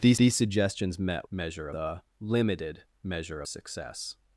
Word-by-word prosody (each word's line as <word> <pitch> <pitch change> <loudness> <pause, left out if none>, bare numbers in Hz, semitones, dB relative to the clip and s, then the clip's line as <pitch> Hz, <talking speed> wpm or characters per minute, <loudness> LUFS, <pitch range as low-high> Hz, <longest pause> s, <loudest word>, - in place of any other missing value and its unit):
These 120 -1 +9
these 125 0 +8
suggestions 100 -4 +2
met 90 -3 -2
measure 80 -5 -5
a 80 +3 -4 0.2
limited 110 -4 0 0.2
measure 80 -5 -5
success. - - -7
95 Hz, 125 wpm, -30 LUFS, 80-110 Hz, 0.2 s, These